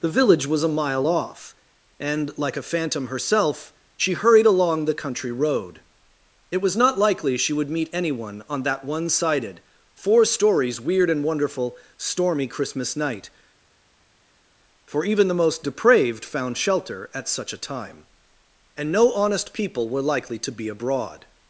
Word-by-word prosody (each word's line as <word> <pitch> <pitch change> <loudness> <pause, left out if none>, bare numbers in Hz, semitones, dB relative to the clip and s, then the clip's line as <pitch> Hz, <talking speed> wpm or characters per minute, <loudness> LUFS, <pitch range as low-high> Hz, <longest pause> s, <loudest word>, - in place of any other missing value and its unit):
The 165 - 0
village 160 - +5
was 155 +1 0
a - - +3
mile 145 -3 -1
off, 170 +1 -3 0.5
and 150 0 -3
like 145 -1 -3
a - - -4
phantom 160 -5 -3
herself 150 - 0 0.2
she 185 - +2
hurried 225 +3 +6
along 175 -6 +4
the 155 - +1
country 130 -4 -6
road. 125 - -2 0.7
It 185 +2 -2
was 195 0 +1
not 255 +1 +4
likely 185 -11 +2
she 140 - +1
would 150 -1 -2
meet 160 0 -3
anyone 120 -12 -4
on 145 -3 -4
that 135 -1 -2
one 160 +3 -4
sided 140 - 0 0.3
four 225 +4 +5
STORIES 130 - +2
WEIRD 180 +6 +2
AND 150 -2 0
WONDERFUL 145 -5 -2 0.2
stormy 170 -7 -1
Christmas 135 -1 -4
night, 140 -9 -4 1.5
for 150 +2 -3
even 205 -1 +3
the 180 - 0
most 165 -2 +1
depraved 135 - +4
found 125 -1 -5
shelter 190 0 -1
at - - -7
such - - -2
a - - -11
time, - - -10 0.7
and 150 +1 -4
no 230 +7 +5
honest 205 -1 0
people 155 - -4
were 135 +3 -2
likely 135 -6 -2
to 135 - -4
be 110 -3 -8
abroad. 120 +5 -5
150 Hz, 160 wpm, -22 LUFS, 135-180 Hz, 1.5 s, hurried